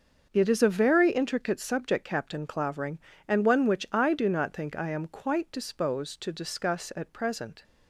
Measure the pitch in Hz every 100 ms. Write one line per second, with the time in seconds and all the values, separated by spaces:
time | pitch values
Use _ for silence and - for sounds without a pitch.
0 | _ _ _ 202 196 226 226 185 226 330
1 | 349 254 262 247 - 196 - 254 247 175
2 | - 160 - 151 151 - 147 143 143 160
3 | - - - 208 214 262 254 190 - 220
4 | 277 302 208 175 147 - 151 165 165 156
5 | 160 - 269 320 330 262 - - 156 131
6 | 147 - - 165 165 - 185 175 - -
7 | 160 - 233 226 113 - _ _